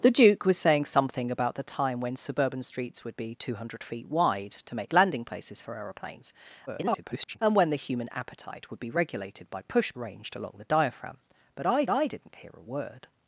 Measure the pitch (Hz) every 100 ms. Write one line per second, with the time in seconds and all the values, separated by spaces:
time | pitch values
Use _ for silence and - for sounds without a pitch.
0 | 339 240 220 202 190 180 165 151 147 139
1 | 135 - 123 123 120 - - - 139 123
2 | 123 131 - 143 135 131 127 - 123 -
3 | 117 113 113 113 - 110 113 120 - 120
4 | - 156 165 101 101 - - 120 101 165
5 | 190 135 117 95 - - - 113 104 -
6 | 87 - - - - - - - 190 214
7 | - 165 - - 220 208 165 147 - 123
8 | 117 - - - - - - 110 117 151
9 | 170 110 98 - 90 95 - 240 - 123
10 | 113 98 110 120 98 101 107 156 139 -
11 | - - _ _ _ - 165 254 226 226
12 | 294 - - - - - 90 139 117 127
13 | - _